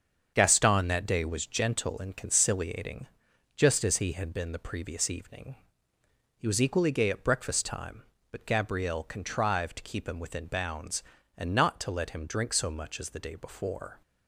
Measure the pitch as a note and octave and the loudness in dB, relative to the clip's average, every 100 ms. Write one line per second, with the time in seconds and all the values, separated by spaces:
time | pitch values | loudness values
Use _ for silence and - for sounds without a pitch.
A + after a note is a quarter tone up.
0 | _ _ _ - G2 - A2+ G2 F2+ F2 | _ _ _ 4 6 8 8 6 4 0
1 | G2 F2+ E2 D#2+ - - A2+ A#2 F2+ - | 2 0 0 -4 -4 0 0 0 -4 -6
2 | F#2+ - F#2+ - - F#2+ E2+ F#2 - - | -8 -8 0 2 4 2 -2 -4 -8 -10
3 | C3+ _ _ _ _ - D3 - G2 - | -14 _ _ _ _ 4 4 6 2 2
4 | F#2+ E2 E2 E2+ E2+ E2 - E2+ E2 E2 | 0 -2 -6 -6 -6 -6 -6 -8 -8 -4
5 | - F2 - - C3 C3 _ _ _ _ | -4 -4 -10 -16 -14 -16 _ _ _ _
6 | _ _ _ _ A2+ G2+ C3 F#3 E3+ C3 | _ _ _ _ 0 4 4 4 4 4
7 | G#2+ F2+ - C3 - - - F2+ F2 G#2+ | 2 2 0 0 0 -2 -2 -6 -8 -14
8 | - _ _ - - A2 G#2 F#2 F2+ E2 | -20 _ _ -12 0 0 2 0 0 -2
9 | - G#2 F2+ - G#2+ F#2 E2+ - - G#2 | -4 -8 -6 0 2 2 -2 -8 -6 -6
10 | - E2+ E2 E2+ E2 F#2 F2+ D#2+ E2 - | -6 -8 -6 -8 -4 -4 -2 -6 -6 -8
11 | - - _ - F2 G2+ D#3+ - - F2 | -8 -20 _ -6 0 4 2 0 -4 -2
12 | E2 E2 D#2 G#2+ A#2 - F2 D#2 D#2 - | -4 -6 -4 -4 0 0 0 -4 -8 -8
13 | - - D#2 F2 - - G2 F#2+ F#2+ - | -10 -8 -10 -10 -14 -6 -6 -6 -10 -14
14 | _ _ | _ _